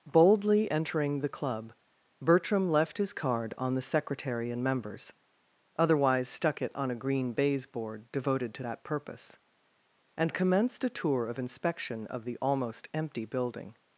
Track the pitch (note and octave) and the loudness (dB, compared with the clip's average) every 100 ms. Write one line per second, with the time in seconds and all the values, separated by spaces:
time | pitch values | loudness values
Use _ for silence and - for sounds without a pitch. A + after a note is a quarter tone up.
0 | - D#3+ F3 G#3 G#3 G#3 A3 D3+ D#3+ D#3+ | 4 6 8 8 4 4 4 0 0 0
1 | C#3+ C#3+ C#3+ - C#3+ A2 A2 - _ _ | 0 0 -4 -4 -4 -4 -8 -18 _ _
2 | _ _ C#3+ F3 - G3+ F#3 D3+ E3 - | _ _ 4 4 4 0 4 2 2 -2
3 | G3 - C3+ A#2 A2+ - C3 C3 B2+ D#3 | -4 -2 0 0 -2 -4 -2 -2 0 -2
4 | - C3+ C#3 A#2+ A#2+ A#2+ B2+ C3 G#2+ G2 | 0 -4 -2 -2 -2 -2 0 -2 -4 -12
5 | - _ _ _ _ _ _ - D#3+ D#3 | -14 _ _ _ _ _ _ 0 4 4
6 | C#3 B2+ B2+ - D#3+ - B2+ - C3 A#2+ | 4 2 0 0 0 0 -6 -2 -4 -2
7 | C3 C3+ B2+ A2+ C#3+ C#3 B2+ A#2+ A2 G#2+ | 0 0 0 0 0 0 -4 -8 -8 -10
8 | A#2 C#3 C3 C3+ A#2+ G#2+ B2 A2+ - D3 | -8 -4 -2 -2 -2 -6 -8 -8 -6 -6
9 | - - - - _ _ _ _ _ _ | -6 -14 -16 -20 _ _ _ _ _ _
10 | _ - D#3+ - F#3 F#3 A#3+ - B3+ - | _ -2 -2 2 4 4 2 0 -4 -2
11 | D#3+ C3 A2+ A#2+ B2 - E3+ - - A2+ | 0 0 0 -4 -6 -2 -2 -2 -8 -8
12 | A2 B2 A2+ A#2+ C3 C#3 A#2+ - - D#3 | -6 -8 -6 -2 0 0 -2 -6 -8 -6
13 | D#3 - A2 C3 B2 - G2 - _ | -4 -6 -4 -4 -4 -6 -14 -18 _